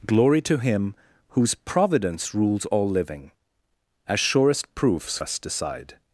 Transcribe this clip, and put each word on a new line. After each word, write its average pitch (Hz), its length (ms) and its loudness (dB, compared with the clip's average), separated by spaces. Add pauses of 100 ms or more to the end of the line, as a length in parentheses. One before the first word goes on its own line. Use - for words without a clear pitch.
Glory 131 380 4
to 156 160 0
Him 104 380 -2 (340)
whose 120 240 0
Providence 123 800 -2
rules 104 320 0
all 101 240 0
Living, 78 420 -4 (760)
as 104 140 -2
surest 139 560 2
proofs 92 420 0
us - 220 -8
decide. - 560 -8 (180)